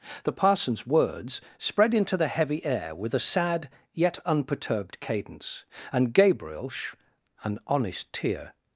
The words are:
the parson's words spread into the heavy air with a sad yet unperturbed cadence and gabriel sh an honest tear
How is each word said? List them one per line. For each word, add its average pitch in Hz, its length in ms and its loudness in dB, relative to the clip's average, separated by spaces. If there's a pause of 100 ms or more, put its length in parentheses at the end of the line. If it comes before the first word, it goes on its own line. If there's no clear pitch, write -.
(240)
the 151 80 0
parson's 190 560 2
words 120 540 0 (160)
spread 220 360 2
into 202 240 2
the 165 100 2
heavy 151 380 0
air 87 300 -2
with 107 180 -4
a 131 60 2
sad 170 500 0 (240)
yet 170 320 2
unperturbed 135 760 -2
cadence - 680 -6 (260)
and 127 220 2
gabriel 117 560 2
sh - 260 -10 (480)
an 104 240 -2
honest 123 460 -2
tear 78 400 -4 (220)